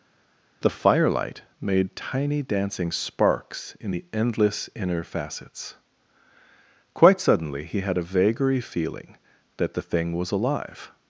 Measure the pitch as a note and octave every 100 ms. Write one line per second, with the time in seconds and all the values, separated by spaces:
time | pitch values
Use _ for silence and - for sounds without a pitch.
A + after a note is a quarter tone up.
0 | _ _ _ _ _ _ G#2 - F#2+ C#3
1 | D3 C2 G1+ - - _ G#2 F#2+ F#2+ -
2 | - C3 C#3+ D3 C3 G2+ G2+ - E2+ -
3 | - - G2+ C2+ - - - - G#2+ F2+
4 | - A2 A#2+ A2 G#2 - - - F#2 E2+
5 | E2 E2+ D2+ - - - - - _ _
6 | _ _ _ _ _ _ _ _ _ -
7 | F3 G3 - G2+ D#2 C#2 E2 G#2 F#2+ F2+
8 | F2 F#2 G2+ A#2+ C3+ C3 - F2+ D#2 -
9 | - - _ _ _ - E2+ - - E2+
10 | E2+ E2+ F2+ G2 A#2+ D3 - - - _